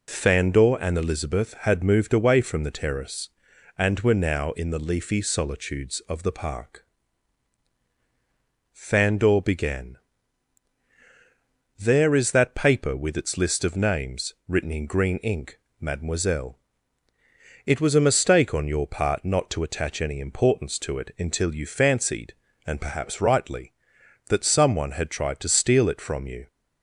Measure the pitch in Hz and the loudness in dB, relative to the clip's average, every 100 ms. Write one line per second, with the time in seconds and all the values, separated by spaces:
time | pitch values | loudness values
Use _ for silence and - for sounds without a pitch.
0 | - - 104 92 92 98 117 127 90 87 | -12 0 4 4 6 6 6 4 0 0
1 | 82 78 76 92 113 - - 92 92 104 | 0 -4 -2 -4 -4 -4 0 2 4 4
2 | 107 117 120 131 - 80 76 - 76 67 | 4 2 4 2 2 -4 -4 -4 -4 -4
3 | 69 - - _ _ _ - - 95 98 | -8 -12 -14 _ _ _ -20 -2 -2 2
4 | 120 104 82 73 76 - 82 80 78 87 | 2 4 2 0 -2 -4 -4 -4 -2 -4
5 | - 104 - - 73 67 - 71 67 - | 0 -2 -2 -4 -4 -6 -8 -10 -8 -12
6 | - 82 80 - 80 64 - - _ _ | -8 -4 -4 -4 -8 -8 -12 -20 _ _
7 | _ _ _ _ _ _ _ _ _ _ | _ _ _ _ _ _ _ _ _ _
8 | _ _ _ _ _ _ _ _ - 104 | _ _ _ _ _ _ _ _ 0 2
9 | 104 104 110 101 98 90 76 67 64 65 | 4 4 4 4 2 0 -2 -4 -10 -18
10 | _ _ _ _ _ _ _ _ _ _ | _ _ _ _ _ _ _ _ _ _
11 | _ _ _ _ _ _ _ - 104 139 | _ _ _ _ _ _ _ -4 2 4
12 | 156 143 123 131 127 - 143 131 - 67 | 6 4 4 4 2 2 2 2 -2 -4
13 | 76 78 - - 90 - 90 90 104 85 | -4 -4 -6 -2 0 0 -2 0 0 0
14 | 64 64 - _ - 90 82 78 73 95 | -4 -8 -12 _ -2 -2 -2 -6 -2 0
15 | 95 90 110 87 65 - _ _ 80 69 | 0 0 -4 -6 -8 -18 _ _ -6 -6
16 | 80 82 98 78 64 - _ _ _ _ | -4 -2 -2 -2 -6 -14 _ _ _ _
17 | _ _ _ _ - - - 135 151 147 | _ _ _ _ -20 -12 -2 0 4 4
18 | 147 - - 180 - 80 73 76 71 - | 4 2 4 4 4 -2 -2 -2 -4 -2
19 | 73 71 90 95 - - 80 - 76 - | -2 -2 0 -2 -2 -6 -4 -4 -6 -4
20 | 78 71 69 - 127 - 73 - - 67 | -6 -6 -10 0 2 2 -4 -8 -6 -6
21 | - - 87 - 90 76 73 - 135 127 | -8 -6 -6 -2 -2 -4 -10 -2 0 0
22 | - 58 57 _ _ _ - 71 73 76 | -4 -8 -12 _ _ _ -10 -8 -6 -8
23 | 62 - 92 127 - 64 64 _ _ _ | -8 -2 2 2 -2 -12 -12 _ _ _
24 | - _ _ 104 - - 147 90 71 73 | -20 _ _ -2 2 4 4 2 -2 -4
25 | 80 - 71 67 82 - - 123 101 - | -6 -4 -4 -4 -2 0 4 4 4 -2
26 | - 71 67 62 62 _ _ _ | -6 -6 -6 -12 -16 _ _ _